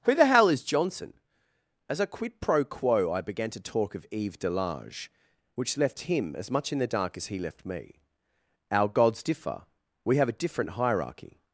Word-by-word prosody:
Who 240 - +6
the 315 - +9
Hell 235 -7 +9
is 140 -5 +1
Johnson? 170 +6 -1 0.7
As - - -4
a 200 - +2
quid 225 +2 -9
pro 150 -2 +3
quo - - +1
I - - -1
began 110 -1 -5
to - - -9
talk 105 -2 -3
of - - -11
Yves 105 -3 -5
Delage, 90 -6 -4 0.4
which - - -2
left - - -1
him - - -1
as 95 - -9
much 140 +2 -1
in 145 - -1
the 125 - +1
dark 95 -6 -3
as 90 - -5
he 100 -1 -6
left 90 - -8
me. - - -9 0.8
Our 100 0 +4
Gods 115 +1 +4
differ, 160 -1 -4 0.4
we 125 - +4
have 140 -4 +4
a 110 - -9
different 175 -2 -3
hierarchy. 120 0 -2
120 Hz, 190 wpm, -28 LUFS, 105-160 Hz, 0.8 s, the